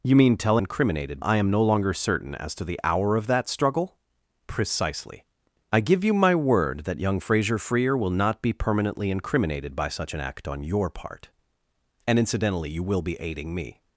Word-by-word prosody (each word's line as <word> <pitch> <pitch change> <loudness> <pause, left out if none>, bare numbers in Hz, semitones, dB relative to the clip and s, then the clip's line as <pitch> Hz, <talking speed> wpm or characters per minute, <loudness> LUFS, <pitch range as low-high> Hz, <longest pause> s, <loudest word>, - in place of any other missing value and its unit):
"You 135 0 +5
mean 130 -3 +8
tell 110 0 +2
incriminated 75 -8 -1
I 110 +1 +2
am 100 -2 +2
no 105 +3 +3
longer 100 -4 +2
certain 70 -2 -2
as - - -8
to - - -7
the - - -6
hour 105 +3 +2
of 110 -1 -2
that 125 -1 +1
struggle?" 160 +5 0 0.5
"Precisely. - - -3 0.5
I 110 - +6
give 185 - +3
you 215 - +4
my 190 -3 +5
word 125 - +2
that - - -4
young 95 0 -1
Fraser 110 0 +2
Freer 125 +4 +1
will 100 -7 -1
not 100 +4 0
be 115 -2 +1
permanently 105 -2 -1
incriminated 75 -7 -2
by - - -2
such - - -6
an - - -6
act - - -8
on 70 0 -7
your 95 +2 -1
part. - - -15 0.8
And 120 0 +4
incidentally 100 -8 0
you 80 +3 -6
will 95 0 -1
be 85 +1 -5
aiding 80 0 -7
me." 85 -4 -8
105 Hz, 195 wpm, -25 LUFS, 90-120 Hz, 0.8 s, mean